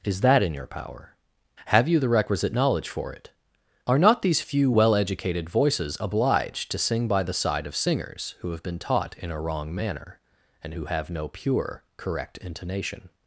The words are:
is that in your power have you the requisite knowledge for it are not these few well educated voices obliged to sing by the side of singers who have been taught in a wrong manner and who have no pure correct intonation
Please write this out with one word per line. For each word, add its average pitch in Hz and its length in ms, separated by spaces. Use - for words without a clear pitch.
is 95 180
that 127 200
in 87 120
your 69 120
power - 500
have 117 200
you 165 120
the 131 100
requisite 104 440
knowledge 120 360
for 67 240
it - 160
are 131 140
not 214 240
these 180 180
few 139 320
well 110 240
educated 90 560
voices 110 500
obliged 104 720
to 98 60
sing 117 300
by 98 160
the 90 100
side 73 320
of 76 100
singers - 640
who 87 120
have 82 100
been 87 160
taught 98 400
in 87 140
a 78 100
wrong 78 320
manner 95 460
and 78 120
who 78 100
have 80 240
no 78 180
pure - 560
correct 78 420
intonation 87 720